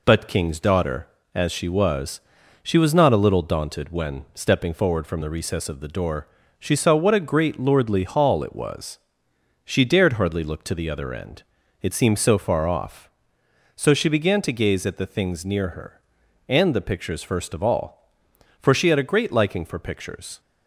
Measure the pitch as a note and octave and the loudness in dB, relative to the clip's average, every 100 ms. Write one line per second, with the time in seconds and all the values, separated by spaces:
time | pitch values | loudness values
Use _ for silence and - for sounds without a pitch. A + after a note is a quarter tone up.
0 | - A2 - G2+ E2 D#2 G#2 F#2 D2 B1+ | 6 4 4 0 0 0 2 2 2 -4
1 | - _ _ F2+ F2 - F2 F#2 F#2+ C#2 | -10 _ _ -2 -2 -2 -4 0 0 0
2 | C#2 - _ _ _ _ - E3+ D#3+ E3+ | -6 -12 _ _ _ _ 0 2 4 6
3 | D#3 G#2+ G#2 F#2+ D#2 E2 D2+ - - E2+ | 6 6 4 2 0 -2 -2 -8 -8 -6
4 | D#2 C#2 - - - F#2+ F2 E2 F#2+ E2 | -6 -8 -14 -6 0 0 0 -2 0 0
5 | D#2 E2 D2+ D#2+ - E2+ - C#2+ D2 F#2+ | -4 -8 -6 -6 -6 -6 -8 -10 -8 -4
6 | E2+ D2+ - _ _ _ - D3 F3 D#3 | -4 -4 -10 _ _ _ -2 2 4 4
7 | F#3 G#3+ C#3+ D3 D#3+ - C3 C#3 A#2 G2 | 4 0 0 0 0 -2 2 2 2 0
8 | F#2 D3+ C#3+ F2 C2 - G#1+ G1+ - - | 0 0 2 0 -4 -8 -10 -10 -16 -18
9 | _ _ _ _ _ _ - - B2 F3+ | _ _ _ _ _ _ -4 0 4 4
10 | F3 A2+ F2+ E2+ D2+ D#2 - E2 D#2+ D2 | 4 4 0 0 -4 -6 -6 -4 -4 -4
11 | C2+ A#1+ G1+ - _ _ _ _ F#2+ - | -6 -8 -14 -18 _ _ _ _ -6 2
12 | A#2+ G#2 - G#2 - E2 E2 E2 - - | 2 4 2 2 2 0 0 -2 -6 -16
13 | _ _ _ _ _ _ _ - - C#3+ | _ _ _ _ _ _ _ -2 2 2
14 | E3 D3+ E3 G3+ G3 A#2 G#2+ F#2+ G2+ - | 2 0 0 0 -2 0 2 2 -2 -6
15 | F#2+ - F#2 E2+ F2+ G2+ F#2 E2+ - _ | -6 -4 -4 -4 -4 -4 -4 -8 -18 _
16 | _ _ _ _ - C3+ F#3+ A2+ - F#2 | _ _ _ _ -2 2 2 0 -2 -6
17 | - D#2+ - F2+ - D#2+ G#2 - - _ | -4 -8 -4 -6 -6 -4 -2 -2 -6 _
18 | _ _ _ _ _ _ - C3 F3 D3 | _ _ _ _ _ _ 2 2 4 2
19 | C3 G3+ A#3 A#2 G#2 F2+ E2 F2 - D#2 | 2 -2 0 0 0 -2 -8 -8 -10 -12
20 | - - - - _ _ | -12 -16 -16 -20 _ _